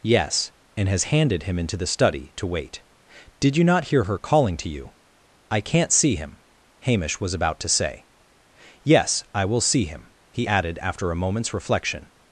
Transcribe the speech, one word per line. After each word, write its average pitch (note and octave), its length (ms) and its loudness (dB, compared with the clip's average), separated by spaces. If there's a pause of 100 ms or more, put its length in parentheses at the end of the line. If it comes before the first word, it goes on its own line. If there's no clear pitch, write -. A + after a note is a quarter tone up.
"Yes; G#2+ 480 0 (240)
and G2 140 0
has F#2+ 140 0 (100)
handed C#3+ 300 2
him F2+ 160 -2
into E2+ 180 -4
the F2 80 -4
study, D2+ 520 0
to G2 100 -6
wait. F2 340 -6 (580)
Did C#3 160 2
you E3+ 80 4
not F3 260 2
hear B2+ 160 4
her F#2+ 120 -4
calling A#2 400 2
to - 100 -10
you?" D2 260 -10 (580)
"I A2 100 0
can't - 300 0
see C3 240 2
him," D2+ 260 -10 (400)
Hamish G2 400 0
was F2+ 140 -2
about D#2+ 260 -2
to G#2 80 -6
say. - 380 -2 (760)
"Yes, - 420 4 (100)
I G2+ 100 0
will A2+ 160 0
see A#2 240 2
him," D2+ 280 -10 (200)
he A#2 160 -2
added F2 380 0
after F2+ 260 -4
a E2+ 60 -2
moment's F#2+ 360 -2
reflection. - 580 -4 (220)